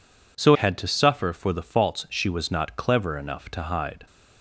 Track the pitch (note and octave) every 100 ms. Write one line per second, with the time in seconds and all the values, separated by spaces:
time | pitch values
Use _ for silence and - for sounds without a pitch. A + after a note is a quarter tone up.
0 | _ _ _ - D3 D3 G2+ F#2 F#2+ -
1 | C#3+ C3 F#2 E2+ G2 E2+ - A#2 G2 -
2 | - - G2+ E2+ D#2 E2+ D#2 - - B2
3 | F#2 D2 C#2+ C2+ - - E2 F2 C#2+ -
4 | - _ _ _